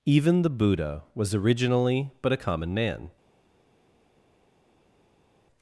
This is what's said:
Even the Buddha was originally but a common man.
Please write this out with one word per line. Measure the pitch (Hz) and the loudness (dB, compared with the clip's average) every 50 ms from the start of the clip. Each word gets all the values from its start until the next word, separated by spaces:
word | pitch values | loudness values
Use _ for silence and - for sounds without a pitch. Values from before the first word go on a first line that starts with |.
| _ | _
Even | - 143 147 143 165 175 180 | 4 2 4 4 4 2 2
the | 170 165 | 2 0
Buddha | 135 113 107 101 95 80 78 73 73 78 - _ _ | 0 2 2 2 2 2 -2 -6 -8 -10 -14 _ _
was | - 107 95 104 | -6 -4 -2 -2
originally | 104 92 117 120 120 123 123 123 123 123 123 127 131 139 135 - _ - | 0 2 2 2 2 2 0 2 2 2 0 0 -2 -4 -6 -10 _ -2
but | 131 127 | -2 -2
a | |
common | - - 101 87 80 82 85 | -2 -2 -4 -4 -4 -4 -4
man. | 92 107 117 107 69 55 62 87 _ _ _ _ _ _ _ _ _ _ _ _ _ _ _ _ _ _ _ _ _ _ _ _ _ _ _ _ _ _ _ _ _ _ _ _ _ _ _ _ _ _ _ _ _ _ _ _ _ _ | -2 -2 -2 -2 -4 -8 -12 -18 _ _ _ _ _ _ _ _ _ _ _ _ _ _ _ _ _ _ _ _ _ _ _ _ _ _ _ _ _ _ _ _ _ _ _ _ _ _ _ _ _ _ _ _ _ _ _ _ _ _